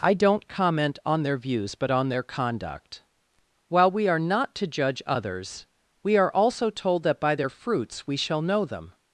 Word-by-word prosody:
"I 190 +3 +5
don't 205 +1 +3
comment 160 -7 +1
on 155 +1 +1
their 140 -1 0
views, 120 -6 -4
but 135 0 -2
on 130 +1 +2
their 125 0 -1
conduct. 120 -4 -6 0.6
While 180 +2 +6
we 210 +1 0
are 165 -3 +3
not 180 +6 0
to 200 - -2
judge 135 -3 -2
others, 100 -8 -5 0.3
we 205 +2 +3
are 185 -2 +4
also 225 +3 +2
told 180 -4 -1
that 155 -4 +1
by 150 0 +2
their 145 -3 -2
fruits 230 - -5
we 140 - -2
shall 155 +3 0
know 200 +6 +1
them. 90 - -11
155 Hz, 190 wpm, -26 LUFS, 130-190 Hz, 0.6 s, While